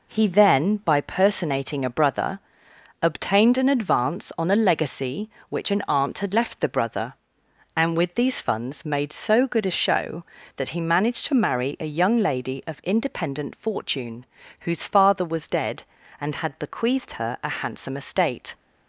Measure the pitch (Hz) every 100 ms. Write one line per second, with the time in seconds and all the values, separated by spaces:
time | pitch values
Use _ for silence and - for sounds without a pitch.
0 | _ - 214 175 202 139 170 208 - 147
1 | - - 196 - 160 139 135 143 131 127
2 | 147 - - 202 _ _ _ - - _
3 | 165 - - 202 226 254 262 269 190 131
4 | 127 170 - - 165 214 208 160 147 -
5 | 127 147 214 - _ 147 - 202 - 143
6 | 139 - 196 208 233 - 139 135 117 98
7 | 117 - _ _ _ _ _ - 165 165
8 | 170 - 254 - - 110 120 - 151 147
9 | 147 - - 220 262 226 190 - - 151
10 | 78 170 - - - - 131 165 165 170
11 | 220 240 - 262 175 127 127 - 156 151
12 | 185 233 185 127 131 135 - 151 - 220
13 | 269 - 151 139 147 - 220 196 - 139
14 | 120 117 - _ - - - 170 - 202
15 | 196 190 170 160 - 170 113 123 - _
16 | - - 147 143 160 - 151 - 233 262
17 | - - 113 127 151 - 127 - - 135
18 | - - 160 123 - - _ _